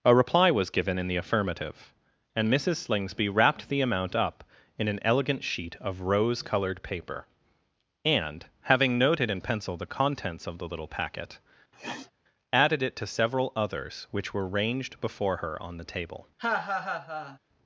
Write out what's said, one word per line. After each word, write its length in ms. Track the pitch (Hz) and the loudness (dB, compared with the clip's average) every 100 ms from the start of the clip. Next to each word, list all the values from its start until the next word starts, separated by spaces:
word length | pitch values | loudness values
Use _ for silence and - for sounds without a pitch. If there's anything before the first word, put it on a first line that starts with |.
A 120 | 127 | 8
reply 340 | 123 127 170 185 | 8 8 6 6
was 220 | 120 92 | 4 2
given 260 | - 98 92 | 0 0 0
in 80 | |
the 120 | 90 90 | 0 -2
affirmative; 760 | - 110 101 - 78 - - _ _ _ _ | 0 0 0 -2 -8 -10 -20 _ _ _ _
and 140 | 113 110 | 0 2
Missus 300 | 135 180 165 | 2 2 -2
Slingsby 500 | - 104 98 - 104 | -2 -2 -2 -2 0
wrapped 400 | 101 123 - - | 6 4 4 -4
the 120 | 139 | 0
amount 340 | 131 95 92 | 0 0 0
up 280 | 113 95 - - - _ - | 0 -2 -4 -20 -20 _ -4
in 80 | 107 | -2
an 120 | 101 | 0
elegant 400 | 110 127 135 135 | 2 2 2 -4
sheet 320 | - - 85 - | -4 -6 -8 -6
of 220 | 101 92 | -6 -4
rose 400 | 92 101 117 120 | 2 2 2 -2
coloured 400 | - 104 95 92 | -2 0 0 -4
paper, 460 | - 90 - - - _ _ _ _ _ _ _ | -6 -8 -6 -10 -12 _ _ _ _ _ _ _
and, 440 | 156 135 78 78 - _ | 0 2 0 -6 -16 _
having 360 | - 131 131 123 | 2 4 4 4
noted 320 | 131 160 117 | 4 4 0
in 120 | 95 | -2
pencil 360 | - 110 - 87 | -2 -2 -2 -6
the 80 | |
contents 640 | 87 - 139 143 92 82 - | -8 0 0 0 -6 -6 -8
of 100 | 85 | -8
the 100 | 85 | -8
little 200 | 82 78 | -8 -8
packet, 520 | - 80 - - - _ _ _ _ - - - _ _ _ _ | -6 -6 -6 -12 -16 _ _ _ _ -12 -12 -14 _ _ _ _
added 300 | 123 143 127 | 2 4 2
it 120 | 131 - | -2 -4
to 100 | 107 | -6
several 460 | - 117 131 127 113 | 0 0 0 -2 -2
others 500 | 107 76 67 - - | -2 -2 -8 -12 -6
which 240 | 101 - | -6 -4
were 120 | 101 95 | -4 -2
ranged 540 | 101 110 127 127 - | 0 0 -2 -6 -6
before 360 | 113 - 101 90 | -8 -2 -2 0
her 240 | 82 78 | -4 -8
on 160 | 87 85 | -10 -10
the 120 | 85 | -8
table. 360 | 92 85 - - _ 233 208 170 190 180 165 143 156 143 135 _ _ | -8 -8 -12 -16 _ -2 -2 -2 -6 -6 -8 -8 -12 -12 -18 _ _